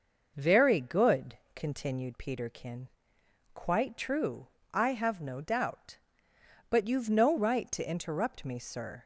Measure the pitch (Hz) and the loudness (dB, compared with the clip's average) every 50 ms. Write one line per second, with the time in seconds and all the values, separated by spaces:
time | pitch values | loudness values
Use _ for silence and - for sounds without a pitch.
0 | _ _ _ _ _ _ _ 143 135 160 185 226 277 277 220 147 123 120 - 180 | _ _ _ _ _ _ _ -2 4 6 8 8 8 6 6 2 0 0 2 4
1 | 226 254 156 - - 127 - - _ _ _ - - 151 139 - - 143 131 131 | 6 6 4 2 0 -12 -16 -18 _ _ _ -8 -6 -6 -6 -4 -4 -4 -4 -2
2 | 127 127 120 - - - 131 120 120 117 _ - - 123 120 123 127 - _ _ | -4 -6 -8 -8 -6 -6 -4 -4 -6 -8 _ -10 -12 -10 -10 -10 -12 -14 _ _
3 | _ _ _ _ _ _ _ _ _ _ - - - - 170 202 262 247 226 - | _ _ _ _ _ _ _ _ _ _ -18 -8 -2 0 2 2 2 -2 -4 -10
4 | - - 269 311 285 143 117 - 127 _ _ _ _ _ - 185 226 262 262 208 | -4 -2 -2 0 0 -2 -4 -6 -14 _ _ _ _ _ -2 0 0 0 0 0
5 | 226 226 214 175 151 135 127 135 156 - 220 247 220 131 - _ _ - - _ | -2 -2 -2 -2 -8 -8 -8 -8 -4 -2 -2 -2 -2 -4 -6 _ _ -20 -20 _
6 | _ _ _ _ _ _ _ _ _ - - _ _ _ - 240 190 214 254 269 | _ _ _ _ _ _ _ _ _ -20 -20 _ _ _ 0 2 2 2 -2 -2
7 | 233 214 214 214 233 285 330 240 208 214 254 247 - - - - - - 170 175 | 0 2 4 6 6 6 4 2 2 2 0 0 -2 -4 -6 -6 -4 -4 -4 -4
8 | - - 151 156 214 262 - - - 131 - 120 - - - 123 113 113 - 117 | -4 -4 -2 -2 -2 -2 -4 -8 -8 -8 -8 -8 -10 -10 -8 -8 -8 -8 -10 -12
9 | - | -16